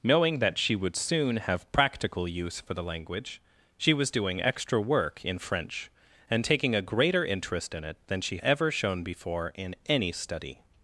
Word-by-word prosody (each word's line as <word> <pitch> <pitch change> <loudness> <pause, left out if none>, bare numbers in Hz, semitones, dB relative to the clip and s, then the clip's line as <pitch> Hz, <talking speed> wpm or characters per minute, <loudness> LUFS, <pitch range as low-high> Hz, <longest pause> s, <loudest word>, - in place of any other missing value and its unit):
Knowing 160 -2 +5
that - - +2
she 115 - +3
would 95 -4 -3
soon 145 -8 +2
have 90 -4 -3
practical 135 -10 +2
use 85 0 -5
for - - -7
the 90 - -6
language, 80 -2 -7 0.4
she 160 - +6
was 140 -3 +1
doing 95 -7 -1
extra - - +1
work - - 0
in 90 +1 -2
French, - - -5 0.4
and 115 0 +2
taking 140 -3 +3
a 105 - +3
greater 145 - +3
interest 100 - -3
in - - -8
it - - -9
than 95 -1 -2
she 95 +1 -3
ever 150 - +4
shown 95 - -1
before 85 -1 -5
in 95 -1 -8
any 130 - +3
study. - - -8
100 Hz, 185 wpm, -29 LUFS, 90-140 Hz, 0.4 s, she